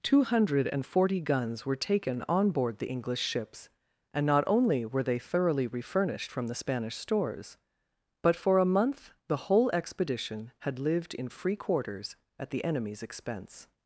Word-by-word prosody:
Two 280 0 +6
hundred 215 - +3
and 135 -2 -2
forty 190 0 +3
guns 130 -5 -1
were 135 0 0
taken 130 -4 -1
on 190 +4 +4
board 120 - -1
the - - -4
English 125 -1 -4
ships, 115 -4 -3 0.5
and 145 0 +1
not 145 0 +5
only 200 - +3
were 135 +4 -1
they 125 -2 0
thoroughly 155 0 +1
refurnished 145 +11 -2
from 125 -3 -4
the 120 - -5
Spanish 120 -3 -3
stores, 210 -7 -3 0.7
but 170 0 +5
for 190 +2 +4
a 185 - +6
month 210 +10 +1 0.2
the 155 0 -2
whole 225 +6 +6
expedition 125 - -3
had 140 -3 -4
lived 165 +5 -1
in 125 +1 -6
free 185 - -3
quarters 100 - -3 0.2
at - - -9
the - - -3
enemy's 115 -10 -3
expense. 115 - -10
145 Hz, 170 wpm, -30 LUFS, 125-185 Hz, 0.7 s, Two